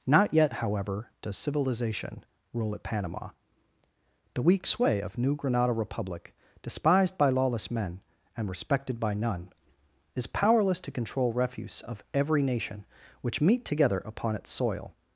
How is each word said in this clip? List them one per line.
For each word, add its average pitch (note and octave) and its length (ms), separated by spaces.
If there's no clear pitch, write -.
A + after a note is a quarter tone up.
Not D#3+ 260
yet, D#3 200
however, G2+ 580
does G#2 160
civilization, B2 840
rule A2 200
at G#2 100
Panama. G2 460
The A#2+ 80
weak F3+ 240
sway B2+ 360
of F#2+ 160
New C3 180
Granada B2 380
Republic, G#2 600
despised F3+ 560
by C#3+ 120
lawless C3 400
men, F#2+ 320
and G#2+ 140
respected B2+ 500
by A2 140
none, G2+ 380
is B2 120
powerless G#3 540
to - 100
control B2 420
refuse A#2+ 480
of - 220
every D3 280
nation A#2 440
which - 200
meet G#3+ 220
together C3 360
upon A2 360
its - 140
soil. - 440